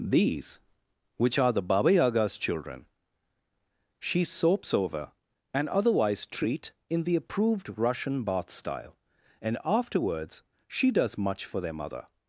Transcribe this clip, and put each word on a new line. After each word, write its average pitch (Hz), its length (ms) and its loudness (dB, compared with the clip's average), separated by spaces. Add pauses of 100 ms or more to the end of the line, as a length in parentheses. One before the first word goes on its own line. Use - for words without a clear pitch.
These, 101 560 0 (580)
which 123 200 2
are 127 160 4
the 107 80 2
Baba 98 320 4
Yaga's 117 460 2
children, 73 480 -6 (1120)
she - 240 -2
soaps 175 500 2
over 80 380 -2 (420)
and 147 160 -2
otherwise 170 560 2
treat - 460 -4 (180)
in 165 140 0
the 170 120 0
approved 196 600 -2
Russian 127 460 0
bath 92 260 -2
style, - 480 -8 (440)
and 113 240 -2
afterwards 131 760 0 (280)
she 262 200 2
does 165 280 0
much 98 260 -2
for - 160 -4
their 82 140 -4
mother. 71 320 -8 (220)